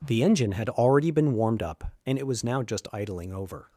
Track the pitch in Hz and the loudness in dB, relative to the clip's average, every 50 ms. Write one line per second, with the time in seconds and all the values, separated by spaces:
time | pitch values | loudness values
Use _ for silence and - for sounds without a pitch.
0 | 156 143 117 113 135 196 226 156 120 104 95 107 110 120 - - 120 127 135 143 | -2 0 0 2 4 4 4 4 2 -2 -2 -2 -4 -4 0 2 4 6 6 6
1 | 151 165 156 151 151 147 123 107 110 110 113 107 - 82 82 _ - - - _ | 4 4 2 2 2 4 2 2 2 2 2 0 -2 -6 -8 _ -12 -12 -12 _
2 | _ 131 135 135 139 135 127 107 - 120 123 135 127 - 110 101 - - - 104 | _ -4 -2 -2 -2 -4 -4 -2 -2 -2 -2 -2 -2 -4 -6 -6 -6 -8 -8 -6
3 | 104 104 95 87 85 92 92 95 98 95 - 139 - _ _ | -6 -6 -6 -8 -8 -8 -8 -8 -8 -8 -10 -14 -16 _ _